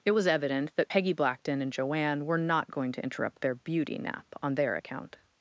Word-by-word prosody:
It 205 - +5
was 215 -2 +4
evident 145 -3 +2
that - - +3
Peggy 190 -2 +3
Blackton 140 -2 0
and 135 -1 -2
Joanne 145 +2 0
were 165 +2 +2
not 165 -1 +2
going 130 -3 -2
to - - -7
interrupt 130 - -4
their 130 -2 +1
beauty 160 +4 -2
nap - - -6
on 140 -2 -1
their 145 - +2
account. - - -8
145 Hz, 210 wpm, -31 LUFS, 135-165 Hz, -, It